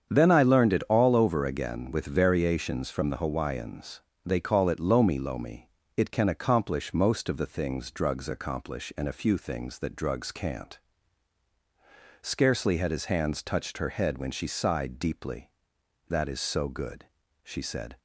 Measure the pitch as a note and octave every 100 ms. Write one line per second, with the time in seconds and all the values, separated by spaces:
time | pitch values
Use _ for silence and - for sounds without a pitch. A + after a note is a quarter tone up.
0 | _ A#2 E3+ E3 B2+ C3 A#2 F2+ - A2
1 | B2+ A#2+ A2 D#2+ C#2 C2+ B1 A#1+ B1+ D2+
2 | D2 D2 F#2 F2+ E2+ E2+ - C2 C2 -
3 | D2 C2+ D#2+ D#2 D2+ C2 A1+ G1+ - -
4 | _ _ - F2+ - G#2 F2+ E2 E2+ A#2
5 | G#2+ C2+ C2+ B1+ A#1 A#1 _ _ _ -
6 | A2 - G2+ E2 - A#2+ - D2+ - E2
7 | G2+ G#2+ - C#2+ D2 - C#2+ C2 A#1+ -
8 | D#2 C2 C2+ C2 - C2 - B1 - -
9 | D2 - A2 F#2 - A#1+ B1 - C#2 -
10 | D2+ C2 - - E2+ A#1 - - _ _
11 | _ _ _ _ _ _ _ _ _ -
12 | - _ - - C3+ B2 G#2 E2+ F2 D#2
13 | - F2+ D2+ D2 - F2+ - - C#2+ -
14 | F2 C2 C2+ - E2 - G2+ D#2+ C2+ B1+
15 | E2+ - D2 A#1 - _ _ _ _ _
16 | _ E2 C#2+ C2+ - E2+ C#2+ C2 B1+ A1+
17 | - _ _ _ - D#2 - B1+ A1+ -